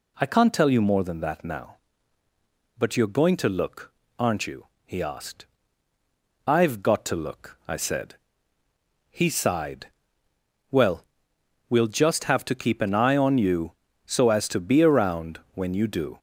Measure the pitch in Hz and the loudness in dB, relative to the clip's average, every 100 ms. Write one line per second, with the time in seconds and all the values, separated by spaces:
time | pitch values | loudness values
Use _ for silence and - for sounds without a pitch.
0 | _ - 143 226 233 - 151 123 104 98 | _ -6 0 4 4 4 4 4 4 0
1 | 90 82 80 78 87 73 - - _ _ | 0 -4 -6 -6 -8 -8 -10 -20 _ _
2 | _ _ _ _ _ _ _ - 113 - | _ _ _ _ _ _ _ -4 -2 0
3 | 107 101 170 185 113 92 78 - - _ | 0 2 2 2 0 0 -4 -6 -20 _
4 | _ - 120 104 - 69 - _ _ 92 | _ -2 -2 -2 -6 -12 -18 _ _ -6
5 | 78 65 - - - _ _ _ _ _ | -6 -8 -14 -18 -20 _ _ _ _ _
6 | _ _ _ _ - 156 175 110 113 104 | _ _ _ _ 0 2 2 0 0 0
7 | - 87 76 - - - - 78 - 69 | -2 -6 -6 -10 -20 -20 -10 -8 -4 -6
8 | - - _ _ _ _ _ _ _ _ | -8 -18 _ _ _ _ _ _ _ _
9 | _ - 175 - 110 87 73 65 - _ | _ -2 -2 0 -2 -2 -8 -12 -20 _
10 | _ _ _ _ _ _ _ 135 107 82 | _ _ _ _ _ _ _ 2 2 0
11 | _ _ _ _ _ _ _ 117 113 - | _ _ _ _ _ _ _ 0 2 2
12 | 151 - - 131 - 127 123 113 101 104 | 0 0 -2 -2 -2 -4 -2 -2 0 2
13 | 123 139 135 135 95 87 82 _ _ _ | 2 2 2 2 2 0 -4 _ _ _
14 | - - 120 107 - 104 90 135 165 139 | -8 2 2 2 -2 -6 0 4 4 4
15 | 98 85 80 80 _ - 92 92 110 98 | 2 -2 -8 -14 _ -8 -4 -2 -2 -4
16 | 71 - | -6 -8